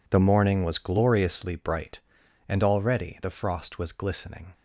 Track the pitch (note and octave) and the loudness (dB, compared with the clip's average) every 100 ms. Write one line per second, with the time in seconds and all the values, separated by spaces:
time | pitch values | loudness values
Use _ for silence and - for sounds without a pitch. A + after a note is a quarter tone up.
0 | _ G2 F#2+ G#2 G2+ G2 F2 - - F#2+ | _ 4 6 4 4 2 0 -2 -2 2
1 | B2 A2 F2+ - F#2 E2+ - E2 - - | 4 4 2 0 -4 -8 -4 -4 -6 -18
2 | _ _ _ _ - G2 G2+ G2+ G#2+ B2 | _ _ _ _ -4 2 2 2 0 -2
3 | F2 - F#2 - G2+ E2+ - - E2+ - | -4 -8 -10 -6 -6 -4 -8 -8 -8 -6
4 | G2 - - - F2 - | -6 -6 -10 -14 -18 -20